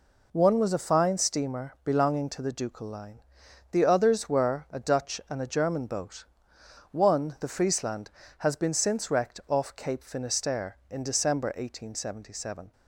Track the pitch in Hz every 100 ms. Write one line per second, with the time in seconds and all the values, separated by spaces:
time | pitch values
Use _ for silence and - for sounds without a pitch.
0 | _ _ _ 165 185 226 214 180 - 160
1 | 175 190 - 147 139 127 131 - - 139
2 | 143 147 143 - 135 127 123 - 107 107
3 | 104 110 _ _ - - _ 175 151 185
4 | 220 220 - 143 123 139 - 135 147 139
5 | 139 - - 135 127 151 160 165 120 107
6 | 90 - - _ _ _ - - - 147
7 | 202 151 151 143 139 - 185 180 117 107
8 | 104 - - _ 156 143 165 156 208 220
9 | - 135 120 - - 139 139 - - 131
10 | - 135 123 - 147 123 95 - _ 135
11 | 135 127 151 147 123 - 120 - 110 110
12 | 113 107 104 104 110 98 95 _